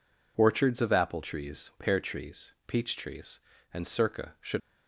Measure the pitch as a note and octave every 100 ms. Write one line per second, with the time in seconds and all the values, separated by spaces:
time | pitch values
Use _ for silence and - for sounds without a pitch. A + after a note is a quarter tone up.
0 | _ _ _ - A2 - C3+ A#2+ A2+ G2
1 | F2 E2 - D#2 C#2+ D2+ - _ - F#2+
2 | - D2+ D2+ - - _ - A#2+ A#2+ -
3 | - D2 - - _ _ _ F2 F2 -
4 | F#2 - - _ - G#2 _ _